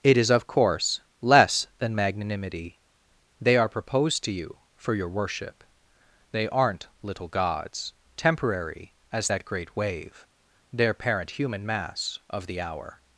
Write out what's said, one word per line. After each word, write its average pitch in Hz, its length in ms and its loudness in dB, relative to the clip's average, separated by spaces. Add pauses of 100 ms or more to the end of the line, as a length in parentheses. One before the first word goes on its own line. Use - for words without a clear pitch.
It 135 140 8
is 117 140 4
of 123 160 4
course - 540 2 (200)
less 123 460 6 (100)
than 117 180 -2
magnanimity; 98 840 -4 (600)
they 123 160 4
are 113 140 4
proposed 135 540 -2
to 113 80 -4
you 90 260 -8 (180)
for - 200 -2
your 92 140 -2
worship; 98 540 -6 (680)
they 110 180 -2
aren't 120 380 0 (160)
little 95 240 -8
Gods, 82 680 -2 (240)
temporary 95 760 -2 (160)
as 110 180 -4
that 95 180 -2
great 87 300 -8
wave, 92 500 -6 (480)
their 117 220 2
parent 101 360 -2
human 107 360 -6
mass - 540 -6 (100)
of 95 160 -8
the 90 140 -6
hour. 82 400 -10 (160)